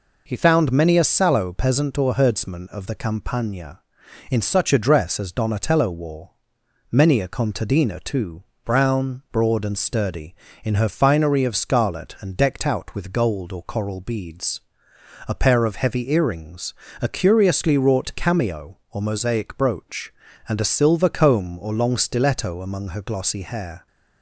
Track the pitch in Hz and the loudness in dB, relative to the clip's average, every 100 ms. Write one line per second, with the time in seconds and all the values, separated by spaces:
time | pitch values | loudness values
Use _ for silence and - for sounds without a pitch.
0 | _ _ - 123 170 165 151 131 170 175 | _ _ -8 2 4 4 4 4 4 4
1 | 160 - 185 127 92 90 131 131 147 139 | 2 2 2 2 0 0 0 0 -2 0
2 | 131 120 131 110 - 87 90 104 95 107 | 0 4 2 2 -8 -10 -10 -10 -8 -6
3 | 113 107 - 123 113 95 78 - _ _ | -4 -4 -4 -4 -4 -6 -12 -16 _ _
4 | - - - 123 - 190 - 131 110 147 | -20 -20 -2 -2 2 0 2 2 4 2
5 | 85 - 98 - 110 107 - 160 110 85 | 2 -6 -6 -4 -2 -2 0 2 2 -4
6 | 82 78 82 _ _ _ _ _ _ 123 | -10 -10 -16 _ _ _ _ _ _ 4
7 | 160 123 92 - 110 - 110 147 127 82 | 6 4 0 -2 -4 -2 0 2 2 -2
8 | - 139 95 82 - _ - 123 135 131 | -4 -4 -4 -8 -18 _ -2 2 2 0
9 | 135 127 _ 113 113 113 104 101 - 117 | -2 -6 _ 0 2 0 -2 -4 -4 -2
10 | 101 85 78 - - - 110 104 110 - | -2 -4 -12 -18 -20 -8 -2 0 0 2
11 | 135 151 151 143 127 107 - 127 107 80 | 4 4 2 2 0 -2 0 2 2 -2
12 | 80 - 98 90 139 - 151 104 - 104 | -12 -12 -10 0 0 0 -2 -2 -4 -10
13 | 92 120 120 101 90 92 - 110 101 95 | -6 0 0 0 -6 -10 -6 -6 -4 -6
14 | 95 113 87 85 - - _ _ _ _ | -6 -6 -6 -8 -8 -10 _ _ _ _
15 | - - - - 135 123 113 - 127 123 | -20 -16 -8 2 4 4 2 0 -2 -2
16 | 123 156 143 85 78 85 - - - - | 0 0 0 -2 -10 -14 -14 -14 -20 -8
17 | 117 - 180 220 196 - 165 147 135 131 | -6 0 4 6 4 2 2 4 4 2
18 | - - 175 175 110 78 73 - _ 104 | 0 -2 0 2 0 -4 -12 -20 _ -6
19 | 104 107 117 113 101 - 135 98 _ - | -4 -2 0 -2 -4 -2 0 0 _ -12
20 | - _ - - - 104 107 - 147 165 | -12 _ -20 -20 -6 -2 -2 2 2 4
21 | 175 - 156 117 90 87 107 110 120 123 | 0 4 4 4 -2 -8 -4 0 0 0
22 | - 120 139 131 95 87 92 98 101 92 | -2 0 0 0 -4 -6 -6 -6 -6 -8
23 | 98 104 92 101 87 117 90 82 _ _ | -6 -6 -4 -6 -8 -8 -8 -14 _ _
24 | _ _ | _ _